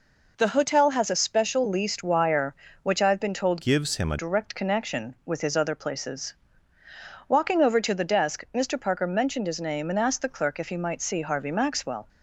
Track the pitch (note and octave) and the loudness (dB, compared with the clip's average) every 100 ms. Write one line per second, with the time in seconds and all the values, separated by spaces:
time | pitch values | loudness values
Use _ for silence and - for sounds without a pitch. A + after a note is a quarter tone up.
0 | _ _ _ - G#3+ C4+ C#4+ D4+ C#4+ C4 | _ _ _ 0 2 4 4 6 6 4
1 | G#3 F#3 - A3+ A3 C4 A#3+ F#3 G#3 - | 0 0 2 0 2 0 0 0 -2 -4
2 | F3 E3+ E3 D3+ C#3 - - - F#3+ F#3+ | 0 2 4 2 0 -8 -20 -6 -2 2
3 | G3 G3 G#3 F#3+ F#3 F3 - C#3+ D3 - | 4 2 -2 0 0 0 2 2 0 -2
4 | D#2+ D2+ E3 G3 A3 - F#3+ G#3 A3+ C3 | -2 -2 0 -2 -2 -6 -2 -2 -2 -8
5 | A2+ - - D#3+ D3+ D#3+ D#3 D3+ D3 C3+ | -8 -12 -8 -4 0 0 0 -4 -6 -8
6 | C3 C3+ - - _ _ _ _ - - | -8 -10 -12 -14 _ _ _ _ -20 -20
7 | - - - C4 D#4 F4+ C#4 A3+ A3 F#3+ | -20 -20 2 2 4 4 4 4 0 -2
8 | F3 G3+ D3+ - - A#3+ C4 C#4+ G3+ F#3 | 2 2 2 -4 -6 -4 -2 -2 -2 -2
9 | F3+ F#3+ C4 C4+ F#3 D#3+ D#3+ D3 D#3+ G3 | 0 0 0 -2 -4 -4 -4 -4 -2 0
10 | A#3+ - C4 - D3 D#3 E3 F3 E3+ E3 | 0 -2 -6 -2 -2 -2 -8 -4 -4 -4
11 | - F3+ D3+ D3 C#3+ F3 C#4 - - A2+ | -4 -4 -2 -4 -2 -2 -2 -4 -6 -8
12 | - _ | -10 _